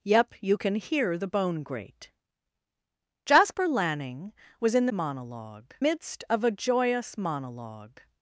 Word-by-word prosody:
Yep, 225 +3 +4
you 200 0 +2
can 200 -1 -2
hear 220 - -1
the 195 +3 -5
bone 180 -5 -1
grate!" 140 - -11 1.2
Jasper 370 +5 +6
Lanning 160 - -3 0.3
was 230 -1 +1
in 250 0 +4
monologue 120 - -8
midst 310 +3 -2
of 230 0 0
a 240 - +4
joyous 245 +2 -1
monologue. 120 - -8
195 Hz, 125 wpm, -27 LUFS, -, 1.2 s, Jasper